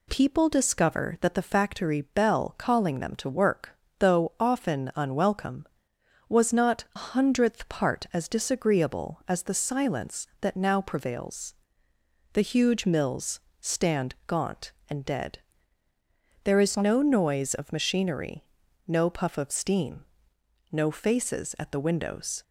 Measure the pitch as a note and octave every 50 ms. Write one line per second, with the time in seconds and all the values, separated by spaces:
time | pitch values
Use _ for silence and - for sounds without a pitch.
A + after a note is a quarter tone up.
0 | _ - - - C4 C#4 _ D#4+ D#4+ D#4+ D4+ C#4 B3 - - - F3 D#3 - -
1 | C#3 - E3+ - - F3 - G3 F3 - - G3 G3+ - - - F#3+ D#3+ D3+ D3
2 | C#3+ _ _ G3+ G#3+ A3 F3+ C3 - - - - - - A#3+ A#3 G#3 E3 C3+ C3
3 | - - - - - C#3 C3 D#3+ G3+ F3+ - _ - - _ _ _ _ _ _
4 | G3+ F#3+ F3 E3+ E3+ - _ _ A3+ A#3+ B3 - - F3+ D#3 C3+ C3+ B2+ - D#3
5 | D3 C3+ C3 C#3+ F3 G#3 G3+ - - - B2+ C3+ D3+ _ _ _ _ _ _ _
6 | _ _ _ _ _ _ G#3+ A#3 A3+ A#3 A#3 A#3 A#3+ A#3+ A3+ - - _ _ -
7 | - - - B3+ C4+ C4+ B3+ B3 A#3+ A3 - - - _ - - G#3 D3+ - -
8 | - - - F3 D#3+ - - A3+ - - C4 - - G#3+ G#3 F#3 D#3 C3+ - F2
9 | D2+ - D#3+ - _ - F#3 F3+ - - F#3+ - - - - C4+ C#4 B3+ D#3 A#2
10 | E2+ - - - - _ _ _ - G3 - F#3 F#3+ G3 G3 G3 F#3+ - - D3
11 | - C3 A#2+ B2+ - - - - - - _ _ _ _ _ _ _ _ _ _
12 | _ _ _ _ _ _ _ G#3 G#3 - - B3 A#3+ A#3+ A#3+ A3 - F#3+ E3+ D#3
13 | C#3+ B2+ B2+ A2 - - - - _ _ _ _ - - - - F#3+ E3+ D#3 C#3
14 | C3 B2+ - _ _ - E3+ E3 C3+ - - _ - - _ _ _ _ D3 C#3+
15 | C3+ - C#3+ B2 - - - - _ _ _ _ _ _ _ _ _ _ _ _
16 | _ _ _ _ _ _ _ _ _ G3+ G3 G3+ G3+ G3 - G3+ G3+ G#3 A3 B3+
17 | C#4+ D4 C4+ G#3 F3 D3 C#3 C#3 C#3 - - - C#3+ - - D#3 - - - F#3
18 | F#3+ F#3 D3 - - - - - _ _ _ _ _ _ _ _ _ - E3 E3
19 | E3 F3 - - F3+ E3 - - C#3+ - - - - - G3 G3 D3+ - - C3+
20 | - _ _ _ _ _ _ _ _ _ _ _ _ _ - D#3 D3+ D#3 D3+ -
21 | - - A#3+ B3 - - - - - - - - - - - C#3+ C#3 E3 E3+ D#3+
22 | - G#1 G1+ - - - - - _ _